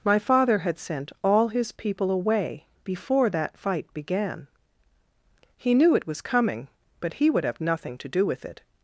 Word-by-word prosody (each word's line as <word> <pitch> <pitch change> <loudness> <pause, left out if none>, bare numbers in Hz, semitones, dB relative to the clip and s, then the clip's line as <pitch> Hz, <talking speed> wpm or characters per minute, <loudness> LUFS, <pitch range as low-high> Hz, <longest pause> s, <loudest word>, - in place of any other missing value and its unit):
My 205 -1 +5
father 245 0 +4
had 170 -3 -3
sent 145 -4 -7
all 210 +4 +5
his 240 0 -2
people 195 -3 -3
away 190 -4 -1 0.2
before 245 +7 +1
that 160 -5 -3
fight 190 -5 -4
began. 165 0 -4 1.1
He 245 -1 +1
knew 315 +6 +7
it - - +1
was 155 0 -6
coming, 225 - 0 0.3
but 170 -1 -4
he 300 +2 +3
would - - +1
have - - -3
nothing 160 -6 -3
to 140 - -10
do 185 +8 +1
with - - -4
it. - - -13
195 Hz, 175 wpm, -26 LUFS, 165-230 Hz, 1.1 s, knew